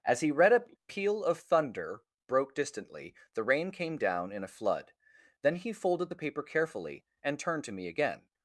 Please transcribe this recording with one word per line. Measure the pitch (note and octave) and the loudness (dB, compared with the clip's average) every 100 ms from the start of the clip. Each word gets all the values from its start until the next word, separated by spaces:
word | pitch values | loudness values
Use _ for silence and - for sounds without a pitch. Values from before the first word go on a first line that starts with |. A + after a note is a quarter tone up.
As | - B2 | 2 2
he | D#3 | 2
read | C#3+ F#3+ | 6 8
a | A#3 - - - | 6 4 -20 -12
peal | - G3 G#3+ | -4 -2 0
of | F3+ E3 | 0 -2
thunder | - E3 C#3+ F#2+ D#2+ G#2 _ _ - | 2 2 2 -6 -8 -10 _ _ 0
broke | C3 C#3 | 0 0
distantly, | - C#3 - - D#2 D#2+ _ _ | -4 -4 -6 -12 -14 -16 _ _
the | - | -4
rain | A2 C#3+ F3+ | 0 0 0
came | F#3 E3 D#3+ | -6 -8 -2
down | G2 F2 F2+ | 0 0 -4
in | G2+ | -8
a | F#2+ | -10
flood. | - G#2+ D#2 - _ _ _ _ _ | -4 -2 -2 -4 _ _ _ _ _
Then | C#3 F3 | 0 0
he | A3+ | -8
folded | G#3 F#3+ F3 F3 | -2 0 0 -2
the | F3 | -6
paper | D3+ C#3+ | -6 -6
carefully | C#3+ D#3 D#3+ G#2 D#2+ C#2+ _ _ | -4 -2 -2 -4 -10 -12 _ _
and | C#3+ D3 | -6 -4
turned | - D#3+ - | -4 -4 -6
to | |
me | G2 F2+ | -8 -6
again. | E2 C#3 C2+ _ _ | -2 -2 -2 _ _